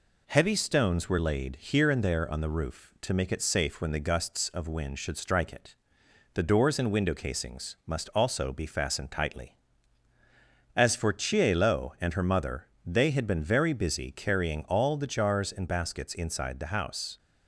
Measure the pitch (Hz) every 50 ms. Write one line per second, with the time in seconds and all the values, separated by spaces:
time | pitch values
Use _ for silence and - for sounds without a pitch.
0 | _ _ _ _ _ _ - 185 175 208 214 190 - - - 147 120 92 85 87
1 | - - 92 85 82 78 73 67 65 65 65 - - - - 143 151 151 139 127
2 | 101 92 85 80 80 - 78 78 78 78 76 82 76 62 - - - - _ _
3 | - - 95 92 92 - 113 - - - - 101 80 69 - - 87 78 76 78
4 | 71 85 85 85 - - _ - - - - 87 80 82 80 80 73 67 69 -
5 | - - 85 - - - 92 90 80 - - - _ - - _ _ _ _ _
6 | _ _ _ _ _ _ _ - 87 80 104 107 123 151 139 - 127 110 101 107
7 | 101 87 73 - - 69 - - - 62 60 65 - - - _ _ - 82 -
8 | - - - 104 120 127 - - 69 67 65 78 80 76 - - 71 65 - -
9 | 67 69 - - 76 73 - 67 62 - _ _ _ _ _ _ _ _ _ _
10 | _ _ _ _ _ _ _ _ _ _ _ _ _ _ _ 107 120 113 - -
11 | - 107 - - - - 208 214 180 113 87 85 95 113 92 67 64 64 - _
12 | 87 87 82 101 90 90 95 92 73 65 62 65 - _ _ _ _ 87 87 113
13 | 135 160 135 143 117 101 95 80 76 80 110 135 160 165 147 107 101 80 - -
14 | 64 64 - - - - 101 95 87 82 76 76 - - 90 104 127 143 151 143
15 | 143 127 - - 107 101 101 101 98 - - - 92 80 90 87 85 - - -
16 | 67 - - - 85 80 - - 69 65 65 65 71 76 104 107 78 62 - -
17 | - - - _ _ _ _ _ _